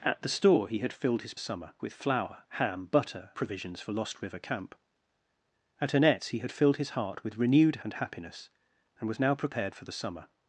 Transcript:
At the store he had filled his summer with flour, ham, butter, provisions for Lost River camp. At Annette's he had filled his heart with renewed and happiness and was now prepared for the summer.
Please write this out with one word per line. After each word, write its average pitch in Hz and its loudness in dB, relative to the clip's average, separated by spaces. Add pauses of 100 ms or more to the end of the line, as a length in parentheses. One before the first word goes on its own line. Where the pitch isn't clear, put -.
At - 0
the 139 -6
store 143 6
he 113 -4
had 127 -2
filled 120 0
his - -12
summer 87 -8
with 110 -6
flour, 123 -2 (120)
ham, 92 -2
butter, 101 0
provisions 95 -6
for 110 -8
Lost 107 -4
River 92 -8
camp. 101 -6 (1040)
At 139 0
Annette's 143 6
he 117 -4
had - -6
filled 143 4
his 143 -6
heart 104 -6
with 107 -6
renewed 139 6
and 107 -6
happiness - -10 (480)
and 110 -4
was 110 -4
now 135 4
prepared 127 -4
for - -18
the 92 -12
summer. 87 -8 (220)